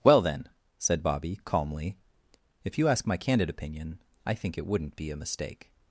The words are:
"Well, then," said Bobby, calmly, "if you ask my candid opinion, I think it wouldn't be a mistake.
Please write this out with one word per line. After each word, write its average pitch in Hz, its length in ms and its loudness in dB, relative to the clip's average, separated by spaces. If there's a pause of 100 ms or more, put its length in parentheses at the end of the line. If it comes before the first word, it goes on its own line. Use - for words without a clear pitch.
"Well, 135 180 10
then," 73 280 -2 (280)
said 82 260 0
Bobby, 80 420 -2
calmly, 78 520 -4 (640)
"if - 140 -6
you 156 100 2
ask 135 180 0
my 95 120 0
candid 110 320 0
opinion, 78 520 -10 (240)
I - 80 -2
think 98 240 -6
it 80 100 -6
wouldn't 85 280 -4
be 78 160 -6
a 73 40 -6
mistake. - 560 -10 (200)